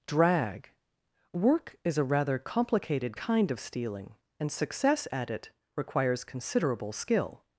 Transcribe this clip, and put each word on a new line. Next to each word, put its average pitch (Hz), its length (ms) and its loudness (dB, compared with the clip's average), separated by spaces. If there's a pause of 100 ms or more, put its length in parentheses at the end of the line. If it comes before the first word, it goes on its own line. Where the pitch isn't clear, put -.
"Drag" 151 640 2 (600)
work 247 520 2
is 156 140 2
a 151 60 2
rather 139 360 2
complicated 147 760 0
kind 226 340 2
of 123 100 -2
stealing 110 560 -6 (240)
and 151 120 -2
success - 640 0
at 123 180 -4
it - 200 -8 (260)
requires 127 480 0
considerable 123 680 -2
skill. - 540 -2 (140)